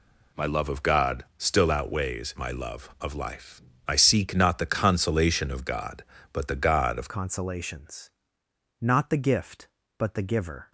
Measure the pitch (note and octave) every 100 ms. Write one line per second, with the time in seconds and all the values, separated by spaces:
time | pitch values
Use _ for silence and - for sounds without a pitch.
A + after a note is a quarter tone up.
0 | _ _ _ - D2+ D2+ D2 C2+ D#2+ D2+
1 | C2 B1+ - _ - G2+ E2 D2 G1+ D2
2 | C2+ A#1 B1 - B1+ B1 B1 - - -
3 | C#2+ C#2+ B1 - - - - _ - D#2
4 | - A2 F#2+ F#2+ F2+ D#2+ D#2+ - G2+ F2
5 | - D#2+ E2 - C#2+ C2 C2 A#1 G1+ -
6 | - - - - - C#2 D#2+ D#2 B1 A#1+
7 | - G2+ F#2 - F#2 F2+ - D2+ D2 -
8 | - _ _ _ _ _ _ _ A#2 B2+
9 | - D3+ C3 A2+ - - - _ _ _
10 | A2 - G2 A2+ E2+ C#2 -